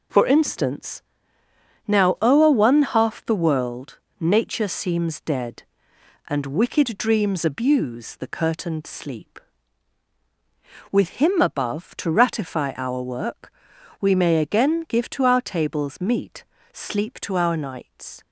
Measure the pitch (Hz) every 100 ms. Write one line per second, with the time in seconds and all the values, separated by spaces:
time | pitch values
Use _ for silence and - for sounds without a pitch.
0 | _ 202 - 302 311 - 131 143 - -
1 | _ _ _ _ _ _ _ _ - 208
2 | 185 175 233 294 311 247 220 294 277 226
3 | 220 - - 208 165 139 123 120 131 -
4 | _ _ 165 208 - - 202 - 185 170
5 | 170 - - 135 120 - _ _ _ _
6 | _ _ - 147 139 143 240 - 277 202
7 | 220 220 202 185 160 139 240 294 135 117
8 | - - - - 165 160 175 160 - -
9 | 147 117 - - _ _ _ _ _ _
10 | _ _ _ _ _ _ _ - - 196
11 | 185 - 320 392 175 - 123 143 - -
12 | 175 165 240 - 175 160 139 - 127 127
13 | 127 123 196 - - _ _ - - _
14 | 196 185 175 160 156 208 285 330 330 226
15 | 233 - 254 247 - 175 151 151 143 -
16 | 185 226 101 - _ _ _ - - 202
17 | 214 - - 185 175 165 139 131 - _
18 | - - _